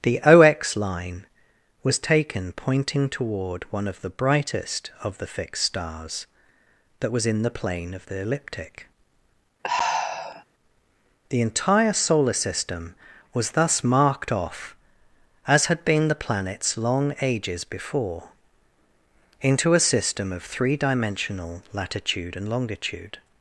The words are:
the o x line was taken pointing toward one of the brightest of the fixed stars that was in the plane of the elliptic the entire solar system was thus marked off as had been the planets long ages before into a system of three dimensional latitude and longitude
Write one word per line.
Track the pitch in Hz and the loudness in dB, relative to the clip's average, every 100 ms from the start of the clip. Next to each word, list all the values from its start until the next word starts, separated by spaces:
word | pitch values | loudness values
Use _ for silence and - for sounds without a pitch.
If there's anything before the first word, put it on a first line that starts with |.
the | 120 120 | 0 2
o | 151 170 | 10 12
x | 156 147 - | 10 8 -4
line | 104 101 87 90 87 - _ _ _ _ _ | -2 -2 -2 -6 -10 -14 _ _ _ _ _
was | 135 - | -2 -2
taken | - 156 151 - 92 | 4 2 4 -4 -6
pointing | - - 131 135 143 139 | -6 0 0 0 -2 -2
toward | - 117 101 92 90 - | -2 -4 -2 -4 -6 -6
one | 104 101 | -4 -4
of | 92 | -6
the | 95 | -10
brightest | - 131 147 143 101 - - - - | -2 2 2 0 -6 -6 -10 -10 -8
of | 107 - | -8 -8
the | - | -10
fixed | - 85 - | -8 -8 -6
stars | - 95 82 80 80 - - _ _ _ _ _ _ _ | -4 -4 -8 -10 -12 -12 -14 _ _ _ _ _ _ _
that | 117 | -2
was | 120 113 | 0 0
in | 107 | 0
the | 117 | 0
plane | - 101 90 85 | -2 -4 -4 -6
of | 92 - | -12 -8
the | 95 | -6
elliptic | 101 131 - - - - - _ _ _ _ _ _ _ - - - - - - - - _ _ _ _ _ _ _ _ _ | -4 -6 -6 -12 -12 -16 -20 _ _ _ _ _ _ _ -4 -2 0 -2 -4 -8 -12 -16 _ _ _ _ _ _ _ _ _
the | 123 | -2
entire | 113 - - 202 220 | 0 -2 2 4 4
solar | - - 156 131 | 0 2 4 4
system | - 101 90 - 85 85 - - - _ | 0 -4 -4 -6 -8 -10 -16 -20 -20 _
was | 123 113 | -4 -2
thus | - 165 - | 0 2 2
marked | 120 127 143 131 - | 4 6 4 2 -4
off | 107 82 - - - _ _ _ _ _ _ - | -2 -4 -8 -16 -18 _ _ _ _ _ _ 2
as | 151 - | 2 4
had | 165 | 0
been | - 151 156 | 2 2 2
the | |
planets | 147 - 104 95 104 - - | 0 -2 -2 -2 -4 -4 -2
long | 117 131 143 - | 0 2 0 -2
ages | 135 117 98 87 | -2 -2 -4 -8
before | - - - 147 104 82 - _ _ _ _ _ _ _ _ _ _ _ | -8 -12 -4 -4 -4 -6 -12 _ _ _ _ _ _ _ _ _ _ _
into | 135 135 165 | 0 2 4
a | 170 | 4
system | - 120 - - 98 | 4 0 -2 -4 -6
of | 90 | -6
three | - - 131 143 | -10 -2 -2 0
dimensional | 139 127 110 98 - 95 85 87 - | 0 0 -2 -4 -6 -6 -8 -10 -8
latitude | 101 92 104 - 98 87 | -8 -6 -4 -4 -6 -6
and | 87 104 | -6 -4
longitude | 120 123 - - - 98 - _ _ | -2 -4 -6 -8 -10 -14 -18 _ _